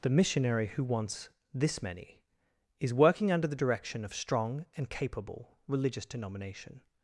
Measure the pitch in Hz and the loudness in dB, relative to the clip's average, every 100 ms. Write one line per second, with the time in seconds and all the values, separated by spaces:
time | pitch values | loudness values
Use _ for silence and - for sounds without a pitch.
0 | 135 143 190 151 127 113 107 - 127 117 | 4 4 4 4 2 2 0 -2 -2 -2
1 | 107 - - _ _ 131 156 - 101 87 | -2 -8 -14 _ _ -2 -2 -2 -8 -8
2 | - - _ _ _ _ _ _ 131 120 | -14 -20 _ _ _ _ _ _ -2 8
3 | 156 180 208 175 160 139 131 113 - 117 | 8 8 2 2 0 0 0 0 -4 -8
4 | 104 - - 123 110 139 170 - 131 - | -8 -8 -2 0 0 -4 -8 -8 -6 -4
5 | 135 - 101 - - _ - 139 135 120 | -4 -4 -10 -14 -16 _ -4 0 0 -2
6 | - 123 101 98 98 95 - 135 _ _ | -8 -8 -8 -8 -10 -12 -16 -20 _ _